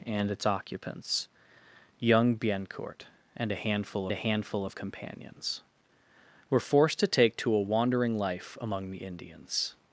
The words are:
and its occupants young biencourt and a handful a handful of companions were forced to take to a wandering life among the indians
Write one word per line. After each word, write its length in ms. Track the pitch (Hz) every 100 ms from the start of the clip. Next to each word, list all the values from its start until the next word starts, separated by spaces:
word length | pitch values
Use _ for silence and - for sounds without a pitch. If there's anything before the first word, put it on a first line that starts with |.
| 117
and 240 | 104 101
its 160 | 101 107
occupants 800 | 98 - 95 - - - - - _ _ - - - - _
young 360 | 117 113 120
biencourt 640 | 113 113 98 95 - - - - _ _ -
and 140 | 113
a 100 | 98
handful 460 | 107 104 101 104 95
a 100 | 98
handful 440 | 113 107 101 104
of 100 | 98
companions 880 | - 98 - - - - - - - _ _ _ _ _ _ - - _
were 80 | 127
forced 400 | - 143 156 -
to 80 | 208
take 300 | - 117 -
to 180 | 123
a 60 | 107
wandering 580 | 98 110 120 123 120 110
life 380 | 98 90 - -
among 300 | 113 98 95
the 80 | 95
indians 760 | 95 87 87 82 - - - - _